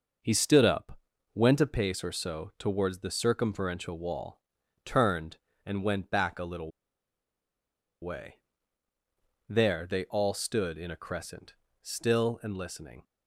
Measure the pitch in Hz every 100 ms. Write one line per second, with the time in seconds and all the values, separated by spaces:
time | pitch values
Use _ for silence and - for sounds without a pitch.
0 | _ _ - 110 - 147 110 76 - -
1 | _ _ _ 101 117 147 147 123 98 92
2 | 87 - 92 78 95 _ 104 98 95 92
3 | 117 - - - 113 101 95 90 - 85
4 | 85 78 - - _ _ _ _ - 135
5 | 110 85 80 - _ _ - 101 101 98
6 | 90 101 90 - 87 85 80 _ _ _
7 | _ _ _ _ _ _ _ _ _ _
8 | 85 78 - - _ _ _ _ _ _
9 | _ _ _ _ - 107 110 82 90 95
10 | 90 104 101 101 - 113 90 80 85 80
11 | - 87 - - - _ _ _ - -
12 | 117 117 117 117 110 95 90 - 73 60
13 | _ _